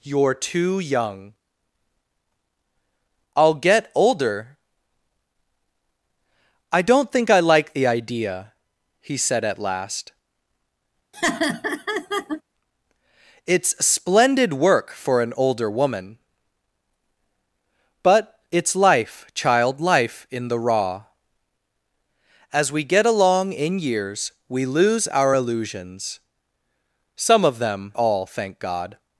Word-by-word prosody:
"You're 140 Hz, -2 st, +1 dB
too 175 Hz, +8 st, -2 dB
young." 110 Hz, -, -5 dB, 2.0 s
"I'll 155 Hz, +1 st, +6 dB
get 190 Hz, +8 st, +2 dB
older." 135 Hz, -, 0 dB, 2.1 s
"I 170 Hz, -, +4 dB
don't 255 Hz, +7 st, +3 dB
think 240 Hz, -3 st, 0 dB
I 200 Hz, -4 st, +8 dB
like 160 Hz, -3 st, +3 dB
the 135 Hz, -2 st, -1 dB
idea," 115 Hz, -5 st, -4 dB, 0.5 s
he -, -, -9 dB
said -, -, 0 dB
at 105 Hz, -, -4 dB
last. 95 Hz, +2 st, -6 dB, 3.4 s
"It's 180 Hz, 0 st, +2 dB
splendid 245 Hz, -, +4 dB
work 175 Hz, +8 st, +2 dB
for 130 Hz, -3 st, -1 dB
an 120 Hz, 0 st, -4 dB
older 130 Hz, -4 st, -1 dB
woman. 115 Hz, -4 st, -4 dB, 1.8 s
But 220 Hz, +4 st, +3 dB
it's 170 Hz, +2 st, +1 dB
life, 185 Hz, -, +2 dB
child 125 Hz, +3 st, +1 dB
life 175 Hz, -9 st, +1 dB
in 125 Hz, -1 st, -8 dB
the 120 Hz, 0 st, -2 dB
raw. 110 Hz, -4 st, -2 dB, 1.5 s
As 145 Hz, -1 st, 0 dB
we 155 Hz, 0 st, -2 dB
get 200 Hz, -, +3 dB
along 190 Hz, -4 st, +3 dB
in 160 Hz, +7 st, -3 dB
years 105 Hz, -, -5 dB, 0.2 s
we 130 Hz, +1 st, -3 dB
lose 195 Hz, -, +2 dB
our 135 Hz, 0 st, +2 dB
illusions 105 Hz, -7 st, -5 dB, 1.0 s
some 225 Hz, -6 st, +4 dB
of 125 Hz, -5 st, +2 dB
them, 100 Hz, -3 st, -5 dB
all, 105 Hz, -5 st, 0 dB
thank 95 Hz, 0 st, -10 dB
God. 90 Hz, -1 st, -7 dB
135 Hz, 100 wpm, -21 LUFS, 110-180 Hz, 3.4 s, I